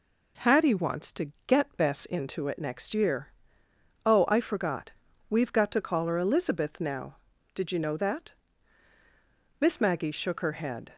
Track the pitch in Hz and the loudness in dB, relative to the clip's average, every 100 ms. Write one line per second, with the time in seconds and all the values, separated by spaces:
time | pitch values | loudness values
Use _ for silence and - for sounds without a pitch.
0 | _ _ _ - 233 285 311 196 156 143 | _ _ _ -2 4 6 6 2 0 -4
1 | - - 147 _ - 269 - - 151 139 | -8 -8 -8 _ 2 2 2 0 0 0
2 | - 175 135 - 143 - 147 123 - 214 | -4 -4 -4 -4 -4 -4 -6 -8 -4 0
3 | 202 131 - _ _ _ _ _ _ _ | 0 0 -6 _ _ _ _ _ _ _
4 | 220 214 - 220 - 202 170 135 - - | 4 4 6 2 0 -4 -4 -6 -10 -20
5 | _ _ _ 220 240 226 208 226 - 165 | _ _ _ 0 2 2 2 -2 -2 -2
6 | 165 170 180 302 - 165 151 - 156 135 | 0 0 2 0 0 -2 -4 -4 -4 -4
7 | 135 - _ _ _ - 180 180 156 156 | -8 -16 _ _ _ -6 -4 -2 -2 -2
8 | 196 294 - _ _ _ _ _ _ _ | -2 -4 -10 _ _ _ _ _ _ _
9 | _ _ _ _ _ _ 320 - 208 175 | _ _ _ _ _ _ 0 2 0 2
10 | 156 - - 170 160 147 151 117 113 | -2 -4 -4 -2 -4 -4 -6 -6 -10